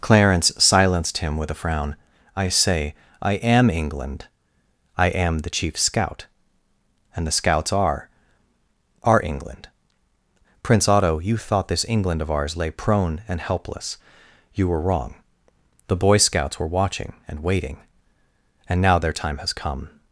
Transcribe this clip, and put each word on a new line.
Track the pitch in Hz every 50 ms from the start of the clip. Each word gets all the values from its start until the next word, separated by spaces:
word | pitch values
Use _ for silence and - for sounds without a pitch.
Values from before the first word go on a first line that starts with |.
Clarence | - - 113 104 101 98 92 85 80 - -
silenced | - - - 101 95 95 92 90 85 82 - - -
him | 87 78 76
with | 78 76 76
a | 80 -
frown. | - 85 80 76 73 73 73 _ _ _ _ _ _ _ _
"I | 98 95
say | 90 - - - 101 90 80 73 73 - _ _ _ _ _
I | - 101 101
am | 95 - 117 120 123 127 113
England. | 82 82 78 73 73 71 64 69 69 - - _ _ _ _ _ _ _ _ _ _ _ _ _ _
I | - 90
am | 87 85 90 90 85 82 80
the | 78 -
Chief | - - - 80 -
Scout, | - - - - 117 98 - - - - _ _ _ _ _ _ _ _ _ _ _ _ _ _ _ _ _ _
and | - 82
the | 78 -
Scouts | - - 90 80 78 78 - 98
are | 98 98 82 71 - - _ _ _ _ _ _ _ _ _ _ _ _ _ _ _ _ _ _ _ -
are | 117 110 110 -
England. | 80 71 69 - - - - - - _ _ _ _ _ _ _ _ _ _ _ _ _ _ _ _ _ _ -
Prince | - 120 101 - -
Otto, | 101 101 95 82 80 78
you | 85 98 117
thought | 110 - - 107 98 92
this | - 87 82 -
England | - 113 107 95 90 82 78
of | 76 76
ours | 76 73 71 73 82
lay | 85 82 80
prone | - - - - 107 101 95 85 80 78 -
and | - 92 85
helpless. | - - 92 87 _ - - - - - - - _ _ - - - - _ _ _ _ _
You | 101 95
were | 87 87 80
wrong. | 80 92 92 78 58 55 - - _ _ _ _ _ _ _ _ _ _ _ _ _
The | - 95
Boy | 90 98 98 104
Scouts | 104 - - - 87 69 71 - -
were | 82
watching | 80 85 92 98 95 - - - - - _ _
and | - 82 76 76
waiting. | 90 98 92 - - - - - _ _ _ _ _ _ _ _ _ _ _ _ _ _ _ _
And | - 90 90
now | 95 95 90
their | 85 82 80 78
time | - - 78 71
has | 67 - - -
come. | - - 80 69 67 73 80 _ _ _ _